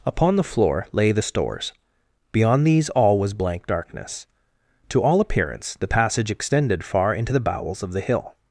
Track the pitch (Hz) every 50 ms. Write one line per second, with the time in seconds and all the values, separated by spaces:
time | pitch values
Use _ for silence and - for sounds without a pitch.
0 | _ - - - 160 180 196 196 175 - - 120 107 80 69 87 - - - 104
1 | 107 107 104 104 - - _ - 73 55 52 - - - _ _ _ _ _ _
2 | _ _ _ _ _ _ - 110 110 110 123 139 151 160 160 160 156 - - 131
3 | 117 101 104 101 98 98 101 107 95 90 87 90 - - - 85 85 _ - -
4 | - - - - - _ _ _ _ _ _ _ _ _ _ _ _ _ - 127
5 | 101 139 170 190 214 - - - 82 71 58 - - - - _ - - - 113
6 | 113 110 - 117 110 107 101 _ - - 139 147 147 123 95 82 - - - 95
7 | 92 104 104 101 120 - 127 139 113 - - - - - 92 - - 92 90 95
8 | - - 123 101 - - _ _ _ _